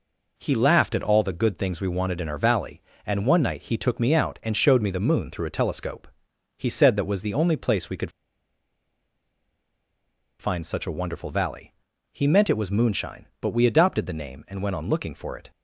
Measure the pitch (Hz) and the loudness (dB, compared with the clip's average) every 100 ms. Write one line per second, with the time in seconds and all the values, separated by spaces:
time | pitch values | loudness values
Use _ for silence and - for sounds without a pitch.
0 | _ _ _ _ - 120 131 170 107 98 | _ _ _ _ -2 2 4 4 2 -2
1 | 104 107 98 87 113 92 95 87 95 90 | 2 2 2 0 0 0 -4 -2 -2 -2
2 | 92 87 78 76 117 113 71 76 _ _ | -2 -2 -4 0 2 2 -2 -14 _ _
3 | - 101 107 170 110 73 - 110 - - | -4 -2 2 2 2 -2 -4 -2 0 0
4 | 120 156 82 - 113 107 - 127 107 90 | 2 2 0 -4 -4 0 4 4 2 0
5 | 110 165 76 - 80 - 113 - - - | 0 0 -2 -6 -6 -2 -2 -2 -6 -10
6 | - _ _ _ _ _ 123 - 139 104 | -16 _ _ _ _ _ -2 4 4 4
7 | 87 98 104 104 175 160 - 101 - 95 | -2 -2 -2 0 0 0 0 0 -2 -6
8 | 92 _ _ _ _ _ _ _ _ _ | -6 _ _ _ _ _ _ _ _ _
9 | _ _ _ _ _ _ _ _ _ _ | _ _ _ _ _ _ _ _ _ _
10 | _ _ _ _ - 87 85 90 - 80 | _ _ _ _ -4 -4 -2 -4 -4 -4
11 | 90 - 78 87 87 60 - _ _ _ | -4 -4 -4 -2 -2 -6 -18 _ _ _
12 | _ - 143 180 202 110 95 104 120 104 | _ -2 2 4 4 0 0 2 2 0
13 | 73 50 - _ 107 113 120 110 180 - | -6 -12 -20 _ -2 2 4 4 4 2
14 | 85 80 71 69 - 98 98 87 85 147 | -4 -6 -8 -12 -10 -4 -2 -2 -2 -2
15 | 82 69 76 62 - _ | -4 -8 -8 -10 -14 _